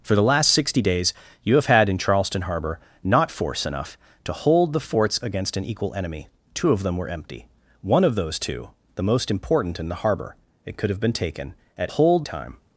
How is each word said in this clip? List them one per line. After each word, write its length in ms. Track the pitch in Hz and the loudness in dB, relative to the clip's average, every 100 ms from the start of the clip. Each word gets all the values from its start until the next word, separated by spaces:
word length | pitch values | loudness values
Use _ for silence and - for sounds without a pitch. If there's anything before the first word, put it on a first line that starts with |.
For 140 | - | 4
the 80 | 104 | 4
last 280 | 107 143 151 | 4 4 4
sixty 300 | - 139 135 | 2 2 0
days, 320 | 98 90 90 - - _ | 2 0 -2 -4 -20 _
you 120 | 101 | 2
have 120 | 139 - | 4 6
had 200 | 117 101 | 6 6
in 120 | 95 | 2
Charleston 440 | - 98 95 98 | 2 2 2 -4
Harbor 360 | 92 82 78 82 _ _ | -4 -4 -4 -8 _ _
not 260 | 92 127 160 | 2 2 2
force 360 | - 82 62 - | -4 -4 -4 -6
enough 300 | 69 76 - _ _ | -6 -8 -14 _ _
to 100 | - | -8
hold 400 | - 147 170 175 | -2 4 4 4
the 60 | 151 | -2
forts 400 | - 113 107 - | -2 0 0 0
against 360 | 120 98 95 95 | -4 -4 -4 -4
an 80 | |
equal 280 | 98 104 101 | -6 -4 -4
enemy. 340 | 98 87 76 - _ _ | -4 -6 -8 -12 _ _
Two 160 | - 170 | -2 2
of 120 | 107 | 2
them 140 | 95 90 | 0 -2
were 100 | 85 | -4
empty; 380 | 82 - 60 - _ _ _ | -8 -10 -16 -18 _ _ _
one 220 | 95 143 | 0 4
of 120 | 180 | 4
those 240 | 104 82 - | 0 -4 -4
two, 320 | - 64 60 _ _ | -6 -8 -10 _ _
the 80 | - | -4
most 260 | 98 123 - | 0 0 0
important 500 | 101 - 156 90 85 | -4 0 -2 0 -6
in 100 | 80 | -8
the 120 | 90 | -2
harbor. 340 | 110 98 - - _ _ | -2 -2 -4 -14 _ _
It 100 | - | -16
could 140 | - 101 | -6 -4
have 100 | 98 | 0
been 140 | 113 | -2
taken 400 | 113 85 73 69 - _ - | -2 -6 -6 -12 -14 _ -8
at 140 | 90 | -6
hold 400 | - 160 175 | 2 2 2
time. 360 | 147 76 62 - _ | -2 -10 -10 -16 _